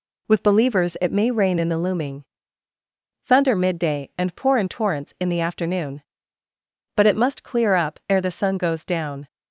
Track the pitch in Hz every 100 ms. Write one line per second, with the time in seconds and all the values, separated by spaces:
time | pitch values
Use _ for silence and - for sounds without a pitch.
0 | _ _ - 214 208 202 247 208 175 -
1 | 180 196 226 226 190 175 170 165 180 180
2 | 143 139 - _ _ _ _ _ _ _
3 | _ _ - 254 277 190 185 175 160 147
4 | 139 - 180 - 262 269 185 - 214 147
5 | 143 - 180 175 165 - 170 185 147 143
6 | _ _ _ _ _ _ _ _ _ -
7 | 208 214 254 - - 240 220 185 156 -
8 | - 190 180 - 196 190 175 165 - 170
9 | 151 139 143 _ _